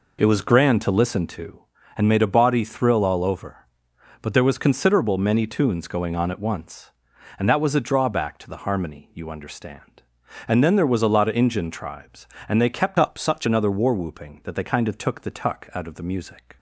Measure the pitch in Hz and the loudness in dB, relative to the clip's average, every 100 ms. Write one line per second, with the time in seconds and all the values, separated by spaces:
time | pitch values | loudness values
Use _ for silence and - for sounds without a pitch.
0 | _ - 110 104 - 120 143 113 - 98 | _ 0 2 2 4 4 6 2 2 2
1 | 120 98 85 - 69 - _ _ _ - | 2 0 -4 -8 -14 -16 _ _ _ 0
2 | 107 110 104 117 123 123 107 - 120 113 | 2 4 4 4 4 2 -4 0 2 2
3 | 98 92 92 92 71 - _ _ _ _ | 2 0 -2 -4 -10 -18 _ _ _ _
4 | _ - 110 127 127 123 147 131 190 196 | _ -10 0 4 4 2 0 2 2 2
5 | 107 95 101 110 110 - 139 85 - 90 | 2 0 2 0 0 0 0 -2 -6 -6
6 | 87 85 87 87 107 92 - - - _ | -4 -2 -2 -2 -4 -6 -8 -20 -20 _
7 | _ _ - - 101 147 151 143 - 135 | _ _ -20 -4 0 2 2 0 0 0
8 | 131 98 73 - - 80 101 98 87 73 | 0 -2 -6 -10 -16 -8 -4 -2 -4 -8
9 | - - 80 78 73 - 85 71 - _ | -18 -14 -12 -12 -14 -16 -16 -16 -20 _
10 | _ _ _ - - 113 151 202 147 117 | _ _ _ -16 0 2 4 4 2 2
11 | 110 107 104 120 123 117 85 - 73 73 | 4 4 2 2 0 0 -6 -8 -12 -12
12 | - - - - - 110 120 - 196 180 | -18 -20 -20 -20 -2 2 2 0 0 2
13 | 156 - - 151 - 113 107 98 123 107 | 0 0 -4 -2 0 0 0 0 0 -2
14 | 82 - 76 73 - 90 - 120 113 101 | -6 -10 -18 -14 -8 -8 -2 0 0 -2
15 | - - - - - - - 92 80 78 | -6 -6 -12 -6 -6 -6 -10 -10 -10 -10
16 | 85 95 85 - _ - | -6 -6 -8 -20 _ -20